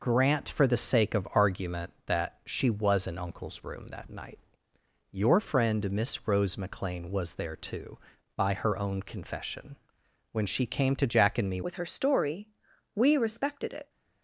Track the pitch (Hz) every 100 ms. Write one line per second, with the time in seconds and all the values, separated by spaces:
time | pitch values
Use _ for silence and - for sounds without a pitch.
0 | 127 120 131 147 - - 135 120 - 123
1 | 107 104 - 107 104 92 90 87 85 _
2 | - 87 85 _ - - 127 104 104 98
3 | 92 87 90 - 80 - 76 80 - -
4 | - 101 - - _ _ _ _ _ _
5 | _ 95 107 185 - 135 113 110 98 101
6 | 110 - - 101 98 - 95 - 92 90
7 | 87 98 87 - 82 80 - 87 - -
8 | - _ _ - 98 98 110 95 101 98
9 | - 107 - 82 - - - 139 _ _
10 | _ _ _ 110 104 - 127 - 135 135
11 | 123 117 101 - 98 92 175 - 175 -
12 | 269 254 147 175 214 _ _ _ _ -
13 | 262 294 220 - 285 - - - - _
14 | _ _